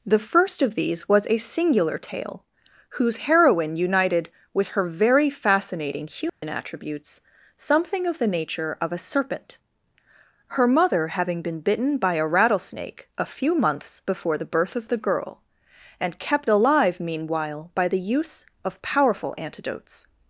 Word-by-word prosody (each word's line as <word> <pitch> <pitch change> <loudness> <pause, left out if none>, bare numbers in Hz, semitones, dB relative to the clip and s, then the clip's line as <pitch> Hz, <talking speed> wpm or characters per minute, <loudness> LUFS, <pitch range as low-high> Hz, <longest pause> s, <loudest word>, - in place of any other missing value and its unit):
The 215 - +4
first 345 - +3
of 240 -6 +1
these 170 -4 -3
was 205 0 +5
a 225 - +2
singular 315 +9 +1
tale, - - -9 0.5
whose 235 0 -1
heroine 230 - +5
united 180 -1 +2 0.2
with 195 -1 0
her 195 -3 0
very 245 - +4
fascinating 195 - 0
human 315 - -7
attributes 150 -1 -6 0.4
something 350 +5 +1
of 340 -2 -2
the 235 - +1
nature 160 -3 -3
of 165 +1 -2
a - - -4
serpent; 275 - -2 1.0
her 250 -2 +5
mother 255 - +3
having 175 0 -2
been 165 -1 -6
bitten 245 - 0
by 185 -6 +1
a 155 -1 +1
rattlesnake 205 - +1
a - - -1
few 300 +6 -1
months 150 - 0
before 175 -5 -2
the 165 - -8
birth 170 +2 0
of 235 -2 -5
the 240 - 0
girl, 235 - -3 0.6
and - - -3
kept 290 -5 0
alive 215 - +4
meanwhile 160 -1 -5
by 180 -1 +2
the 185 +1 0
use 250 - -2 0.2
of - - -6
powerful 265 -8 +1
antidotes. - - -8
200 Hz, 150 wpm, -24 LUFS, 170-275 Hz, 1.0 s, was